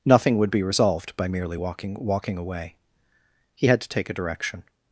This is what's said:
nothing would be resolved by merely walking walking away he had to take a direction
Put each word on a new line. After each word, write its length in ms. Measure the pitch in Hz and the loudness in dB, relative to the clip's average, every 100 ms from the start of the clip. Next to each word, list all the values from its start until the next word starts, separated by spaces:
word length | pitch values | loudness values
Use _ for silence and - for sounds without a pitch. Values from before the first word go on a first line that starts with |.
nothing 340 | 135 123 - 110 | 8 6 6 2
would 120 | 104 | 2
be 140 | 107 | 0
resolved 520 | 95 98 107 82 - | 0 2 2 2 -6
by 120 | - 92 | -6 -4
merely 300 | 92 87 87 | -4 -4 -6
walking 400 | 90 87 98 101 | -6 -6 -10 -8
walking 420 | 113 98 - 92 | -4 -2 -2 -6
away 380 | 90 87 82 _ _ _ _ _ _ _ _ | -6 -8 -10 _ _ _ _ _ _ _ _
he 140 | _ 127 | _ 4
had 160 | 120 | 4
to 60 | - | 2
take 220 | - - | -6 -4
a 40 | |
direction 500 | 95 87 85 - 92 - _ _ | -6 -6 -6 -8 -10 -20 _ _